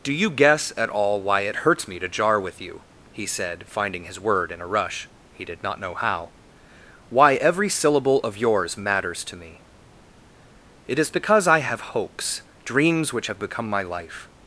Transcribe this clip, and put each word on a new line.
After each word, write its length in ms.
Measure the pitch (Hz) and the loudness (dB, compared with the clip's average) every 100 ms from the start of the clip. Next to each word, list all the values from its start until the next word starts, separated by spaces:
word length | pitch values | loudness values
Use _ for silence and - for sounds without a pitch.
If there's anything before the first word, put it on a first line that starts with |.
"Do 100 | - | -4
you 180 | 151 208 | -2 -2
guess 420 | 139 143 151 - | 4 6 6 0
at 140 | - 113 | -4 -2
all 320 | 104 101 104 | 0 0 0
why 200 | 98 98 | 2 0
it 160 | 101 - | 0 0
hurts 300 | 156 170 - | 0 0 -4
me 120 | 90 | -8
to 80 | 92 | -6
jar 320 | 104 110 107 | 0 2 2
with 200 | 92 - | 0 -10
you?" 240 | 87 - - - - | -16 -16 -20 -20 -18
he 140 | - | -10
said 420 | 101 - 90 85 107 | -6 -4 -6 -8 -8
finding 380 | 107 101 90 | -4 -2 -4
his 140 | 87 92 | -12 -6
word 320 | 101 98 85 | 0 0 0
in 80 | 85 | -8
a 80 | 87 | -2
rush, 420 | 104 87 - - - - | -2 -2 -6 -12 -20 -20
he 140 | - | -14
did 160 | 90 85 | -12 -6
not 180 | 101 - | -6 -6
know 140 | 95 | -8
how 380 | 87 113 87 82 - - - - - - - - | -4 -2 -4 -8 -18 -20 -20 -20 -20 -20 -20 -2
"Why 260 | 117 143 | 6 6
every 340 | 135 151 175 202 | 6 2 2 -2
syllable 500 | - 151 147 131 135 | 2 2 4 4 2
of 160 | 113 98 | 0 0
yours 400 | 117 104 87 - | 2 2 0 -4
matters 460 | 101 98 92 85 | 0 0 -2 -8
to 100 | - | -10
me? 280 | 90 82 85 - - - - - - - - - - - - - | -12 -18 -20 -20 -20 -20 -20 -20 -20 -20 -20 -20 -20 -20 -20 -4
It 100 | 131 | -2
is 140 | 151 | 0
because 360 | 175 - 214 175 | -2 4 4 6
I 120 | 160 | 4
have 220 | 123 117 | 2 -6
hopes 600 | - 120 92 - - - - - | -4 -4 -4 -6 -6 -6 -12 -16
dreams 480 | - 123 160 165 151 | -2 2 4 2 0
which 160 | 117 - | -4 -6
have 120 | 101 | -6
become 300 | 104 - 113 | -6 -6 -4
my 140 | 101 | -4
life! 480 | 92 87 82 - - - | -4 -8 -10 -16 -18 -20